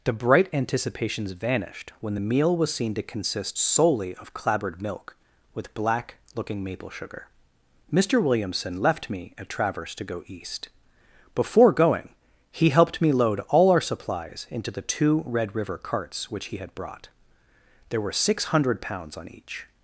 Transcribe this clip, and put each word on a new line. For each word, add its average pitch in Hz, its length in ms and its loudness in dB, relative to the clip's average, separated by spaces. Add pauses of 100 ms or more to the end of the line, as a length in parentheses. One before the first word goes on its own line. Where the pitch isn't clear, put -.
The 127 100 0
bright 127 380 6
anticipations 113 800 -2
vanished 110 640 -6
when 107 160 -4
the 101 60 -2
meal 139 360 2
was 160 180 -2
seen 113 200 -4
to 101 80 -4
consist - 560 -6
solely 117 580 2
of - 160 -18
clabbered 104 480 -2
milk 101 340 -8 (400)
with - 200 -10
black 113 420 -2 (200)
looking 104 280 -4
maple 90 260 -8
sugar. - 380 -14 (600)
Mister 196 300 4
Williamson 101 600 0
left 156 300 0
me 92 300 -8
at 98 100 -12
Traverse 90 460 -4
to 107 80 -10
go 90 240 -8
East. - 420 -14 (640)
Before 208 380 8
going 147 380 2 (420)
he 165 180 4
helped 165 320 6
me 156 100 4
load 113 380 2
all 180 200 6
our 170 120 6
supplies - 680 -8
into 107 220 -6
the 95 100 -8
two 151 440 2
Red 113 300 -2
River 98 240 -4
carts - 520 -8
which 101 160 -8
he 98 100 -8
had 90 160 -12
brought. - 360 -12 (800)
There 110 120 -2
were 98 100 -4
six - 420 0
hundred 127 280 2
pounds 85 360 -10
on 82 120 -14
each. - 380 -16 (160)